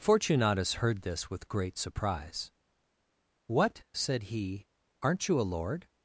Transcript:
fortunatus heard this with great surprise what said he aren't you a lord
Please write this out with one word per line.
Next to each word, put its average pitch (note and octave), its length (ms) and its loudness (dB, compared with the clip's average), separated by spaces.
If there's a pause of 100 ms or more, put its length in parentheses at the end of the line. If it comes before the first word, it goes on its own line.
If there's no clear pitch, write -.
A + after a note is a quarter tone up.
fortunatus A2+ 800 4
heard A2 220 0
this E2+ 260 -6
with - 180 -8
great F#2 300 -2
surprise E2+ 720 -4 (960)
what D#3+ 380 0 (100)
said A2 400 -4
he G2 320 -4 (380)
aren't E3 260 0
you E3+ 100 4
a A#2+ 40 2
lord F#2 460 -2 (160)